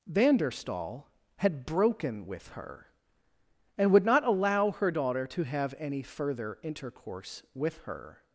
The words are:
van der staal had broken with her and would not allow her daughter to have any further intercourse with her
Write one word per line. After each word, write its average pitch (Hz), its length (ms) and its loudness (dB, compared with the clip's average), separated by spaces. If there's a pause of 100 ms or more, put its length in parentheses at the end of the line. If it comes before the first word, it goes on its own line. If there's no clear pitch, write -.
van 233 300 6
der 147 140 2
staal 98 600 -8 (280)
had 147 280 0
broken 156 600 0
with 92 220 -10
her - 380 -12 (880)
and 196 160 4
would 196 120 8
not 269 200 4
allow 202 480 2
her 190 180 0
daughter 131 400 -2
to 175 160 -4
have 139 340 -2
any 143 240 -6
further 120 640 -6
intercourse 120 760 -10 (120)
with 151 260 -4
her 76 420 -12 (120)